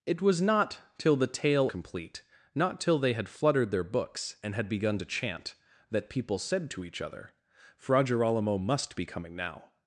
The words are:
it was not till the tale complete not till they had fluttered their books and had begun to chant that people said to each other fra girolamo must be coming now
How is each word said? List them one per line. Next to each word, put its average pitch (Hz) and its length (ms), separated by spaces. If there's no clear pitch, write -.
it 170 160
was 190 200
not 208 400
till 156 180
the 131 120
tale 139 420
complete 87 580
not 165 280
till 165 180
they 131 140
had 107 160
fluttered 139 420
their 92 140
books - 580
and 104 120
had 110 120
begun 104 320
to 92 80
chant - 480
that 107 180
people 117 300
said 180 320
to 92 120
each 87 160
other - 320
fra 135 260
girolamo 113 540
must 107 380
be 92 100
coming 85 300
now 87 340